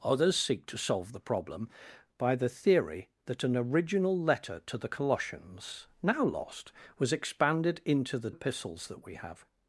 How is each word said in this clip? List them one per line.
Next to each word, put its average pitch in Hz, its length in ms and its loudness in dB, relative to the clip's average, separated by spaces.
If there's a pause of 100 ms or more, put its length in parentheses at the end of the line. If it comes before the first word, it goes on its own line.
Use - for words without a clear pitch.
Others 143 340 4
seek - 300 -2
to - 100 -8
solve 101 360 -2
the 101 60 -12
problem 92 500 -4 (480)
by 127 180 2
the 123 140 0
theory 98 600 2 (160)
that - 180 -4
an 123 120 2
original 170 640 2
letter 147 480 0
to - 120 -6
the - 120 -6
Colossians, - 1000 -4 (140)
now 247 220 2
lost, - 480 -4 (260)
was 127 140 2
expanded 160 760 2
into 139 320 2
the 113 140 -4
epistles - 580 -6
that - 160 -14
we 90 100 -12
have. 82 300 -14 (240)